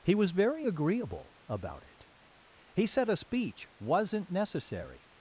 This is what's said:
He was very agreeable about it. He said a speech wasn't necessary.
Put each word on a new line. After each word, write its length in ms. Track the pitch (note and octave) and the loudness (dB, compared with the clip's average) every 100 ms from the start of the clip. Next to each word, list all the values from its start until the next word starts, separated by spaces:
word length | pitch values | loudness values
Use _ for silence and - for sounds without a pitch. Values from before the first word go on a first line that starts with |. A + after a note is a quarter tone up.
He 120 | - | 4
was 160 | G#3 G3 | 4 4
very 360 | F3 G#3+ D#4+ | 4 2 2
agreeable 680 | C#4 D#3 D3+ A#3 G#3 F2 - - - | -2 0 2 0 -2 -8 -12 -20 -6
about 360 | G#2+ D2 C#2 | -6 -6 -10
it. 240 | - - - - - - - - - | -16 -20 -20 -20 -20 -20 -20 -20 -6
He 120 | - G#3+ | -2 0
said 220 | - A#3 | 2 2
a 80 | |
speech 540 | F#3+ - B3 F#3 - - - | 0 -2 -2 -2 -6 -20 -10
wasn't 500 | G#2 F3 G#3+ G#3+ F#3+ | 0 2 2 -4 -2
necessary. 840 | F3+ G#3 D#3 - F#2+ D#2 B1+ - - | -2 -2 -4 -6 -8 -8 -16 -20 -20